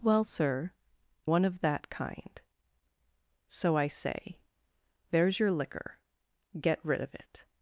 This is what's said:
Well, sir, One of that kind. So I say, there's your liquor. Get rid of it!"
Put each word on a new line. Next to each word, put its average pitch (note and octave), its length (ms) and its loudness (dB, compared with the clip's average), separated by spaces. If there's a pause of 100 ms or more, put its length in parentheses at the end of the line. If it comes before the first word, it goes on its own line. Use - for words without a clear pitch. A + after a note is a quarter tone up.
Well, A3 200 4
sir, C#3+ 480 0 (560)
One F3 200 4
of F3+ 140 -4
that - 280 0
kind. - 500 -10 (1080)
So E3 260 0
I D3 120 2
say, - 540 -8 (720)
there's F3+ 280 2
your G#3 120 2
liquor. - 440 -4 (680)
Get D#3+ 220 2
rid D3+ 180 0
of - 140 -8
it!" - 300 -20 (180)